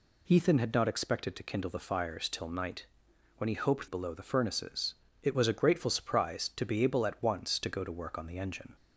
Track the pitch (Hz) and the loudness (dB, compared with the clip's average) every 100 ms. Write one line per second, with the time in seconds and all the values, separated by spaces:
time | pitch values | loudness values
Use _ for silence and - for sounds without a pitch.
0 | _ _ - 180 175 143 117 120 113 - | _ _ 4 6 6 4 4 2 2 0
1 | - 117 - - - 104 95 90 - 92 | -2 -2 -2 -8 -6 -4 -4 -6 -2 -2
2 | 85 80 - - 82 87 90 - - _ | -2 -4 -6 -4 -4 -4 -4 -8 -18 _
3 | _ _ _ _ 110 107 - 135 - 90 | _ _ _ _ -2 0 0 0 -2 -6
4 | 90 82 - 135 113 - - - - - | -6 -8 0 2 2 -2 -6 -6 -6 -8
5 | _ _ 139 127 113 104 143 175 123 - | _ _ -2 2 2 4 4 4 0 -2
6 | - 117 85 87 - - 107 107 131 131 | 2 2 2 -4 -6 -4 -2 2 2 2
7 | 107 - 117 92 - - 95 95 90 85 | 0 2 0 0 -2 -2 -2 -4 -4 -6
8 | 82 - 82 87 95 - - - _ | -6 -8 -6 -4 -4 -6 -12 -20 _